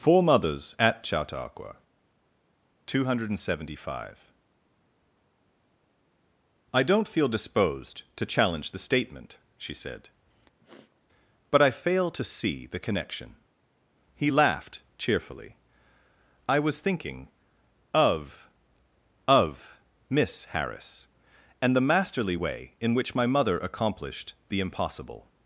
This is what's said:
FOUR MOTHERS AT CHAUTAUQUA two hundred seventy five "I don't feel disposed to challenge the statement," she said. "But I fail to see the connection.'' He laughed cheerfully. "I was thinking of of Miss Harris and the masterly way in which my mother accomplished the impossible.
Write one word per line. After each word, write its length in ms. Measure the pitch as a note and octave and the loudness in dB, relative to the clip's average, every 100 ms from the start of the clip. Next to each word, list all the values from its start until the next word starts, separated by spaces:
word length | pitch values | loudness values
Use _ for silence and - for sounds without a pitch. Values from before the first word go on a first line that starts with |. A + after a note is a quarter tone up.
FOUR 220 | D3+ F3+ | 6 6
MOTHERS 500 | E3+ B2+ D#2+ C#2+ - - | 6 4 4 -2 -8 2
AT 240 | A2+ - | 2 2
CHAUTAUQUA 720 | - D#2 D2 C#2 A#1+ - G#1 - _ _ _ _ _ _ _ _ _ _ - | -4 -2 -2 -8 -10 -12 -16 -18 _ _ _ _ _ _ _ _ _ _ -2
two 180 | C3+ | 0
hundred 320 | C3 B2 G#2+ G2+ | 0 0 -2 -4
seventy 600 | - D#2+ D2+ D2+ - C2 | -2 -4 -6 -10 -8 -8
five 340 | G1+ - _ _ _ _ _ _ _ _ _ _ _ _ _ _ _ _ _ _ _ _ _ _ _ _ _ | -10 -16 _ _ _ _ _ _ _ _ _ _ _ _ _ _ _ _ _ _ _ _ _ _ _ _ _
"I 80 | B2+ | 0
don't 260 | C3+ G3+ G#3 | 4 2 2
feel 200 | E3 C#3 | 0 0
disposed 760 | A2 - A2+ F2+ C#2 B1+ - _ | 0 0 2 2 0 -12 -18 _
to 100 | - | -10
challenge 460 | - - G#2 D#2+ D2 | -4 2 2 0 -8
the 80 | F#2+ | -8
statement," 580 | - B2+ - C#2 - - _ _ | 0 0 0 -14 -18 -20 _ _
she 160 | - | -12
said. 340 | C#2+ C#2 A1+ - _ _ _ _ _ _ - _ _ _ _ _ _ _ | -10 -10 -12 -18 _ _ _ _ _ _ -20 _ _ _ _ _ _ _
"But 120 | C#3+ | 4
I 100 | C#3+ | 4
fail 400 | - F3 F#3 F3 | 2 0 0 0
to 100 | - | -2
see 460 | A#2 - G#2 C2+ B1+ | -2 0 -2 -4 -8
the 100 | F2+ | -8
connection.'' 600 | - F#2+ D2+ - A1 - _ _ _ _ _ _ _ _ | -4 -4 -4 -12 -14 -20 _ _ _ _ _ _ _ _
He 140 | D3 | 2
laughed 540 | C#3 C#3+ D2+ - - _ - | 4 4 2 -8 -20 _ -8
cheerfully. 580 | - F#2+ - B1 G#1+ _ _ _ _ _ _ _ _ _ - | 0 0 -2 -16 -18 _ _ _ _ _ _ _ _ _ 0
"I 140 | C#3+ | 2
was 220 | D3+ C#3 | 2 0
thinking 480 | G3 E3+ C#2+ B1+ C2 _ _ _ _ _ _ | -2 -2 -6 -12 -16 _ _ _ _ _ _
of 560 | D#3 C3+ E2 C#2+ - - _ _ _ _ _ _ _ - | 4 4 2 -4 -18 -20 _ _ _ _ _ _ _ 4
of 520 | C3+ E2+ C2+ - - _ _ _ | 4 4 -2 -20 -20 _ _ _
Miss 340 | C#3+ B2 - - | 0 0 -4 -6
Harris 560 | E2 C2+ G#1+ - - - _ _ - _ _ | -4 -4 -6 -12 -12 -16 _ _ -20 _ _
and 120 | B2+ | 2
the 140 | B2+ C3 | 2 4
masterly 480 | F3 F#3 - G2+ | 2 2 -2 -2
way 400 | F2 E2 A#1+ B1+ _ | -2 -2 -6 -12 _
in 160 | A#2 A#2+ | 0 0
which 180 | A#2+ | 0
my 140 | B2+ A#2+ | 0 2
mother 320 | C#3 A#2 F2 | 2 2 0
accomplished 760 | F#2 - A2 - C#2+ - - - _ | -4 -2 -2 -2 -10 -10 -16 -20 _
the 120 | G2 | -4
impossible. 680 | F#2 - E2+ - B1+ A1+ - _ | -4 -4 -4 -6 -12 -16 -20 _